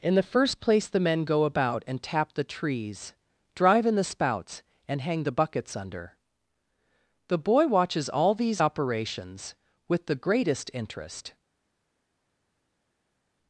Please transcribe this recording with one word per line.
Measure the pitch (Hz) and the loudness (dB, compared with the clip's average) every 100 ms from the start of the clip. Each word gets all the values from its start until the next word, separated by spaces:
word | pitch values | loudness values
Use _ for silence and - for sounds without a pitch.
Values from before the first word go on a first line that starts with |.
In | 165 | 4
the | 190 | 2
first | 185 240 269 - | 4 2 2 0
place | - 220 - | 2 2 2
the | 196 | 0
men | 175 160 | 2 2
go | 156 151 | 2 2
about | 151 147 127 117 | 2 2 0 -2
and | - 131 | -6 -8
tap | - 156 156 | -2 -2 -2
the | - | -4
trees, | 143 - 160 127 107 98 - _ _ _ _ | -6 -6 -4 -4 -6 -10 -16 _ _ _ _
drive | - 180 220 | 4 6 6
in | 226 | 4
the | 208 185 | 2 0
spouts, | - 143 104 - - _ _ - | 0 0 0 -6 -18 _ _ -6
and | 139 | -4
hang | 143 165 | -2 -2
the | 143 123 | -2 0
buckets | 156 131 - | 0 -2 -6
under. | 107 95 92 87 _ _ _ _ _ _ _ _ _ _ _ - | -8 -8 -10 -12 _ _ _ _ _ _ _ _ _ _ _ -6
The | 175 | -4
boy | 170 254 320 | 2 4 4
watches | 196 180 170 135 | 4 2 -2 -2
all | 139 175 | 0 2
these | 214 233 196 | 2 -2 2
operations | 151 - 135 113 110 - 90 95 - - _ _ _ | 0 0 -2 -2 -4 -8 -12 -14 -16 -18 _ _ _
with | 170 - | -4 -2
the | |
greatest | 143 170 233 175 135 - | -4 0 0 0 -2 -6
interest. | 127 110 - 78 - - _ _ _ _ _ _ _ _ _ _ _ _ _ _ _ _ _ _ _ _ _ | -10 -8 -10 -12 -14 -18 _ _ _ _ _ _ _ _ _ _ _ _ _ _ _ _ _ _ _ _ _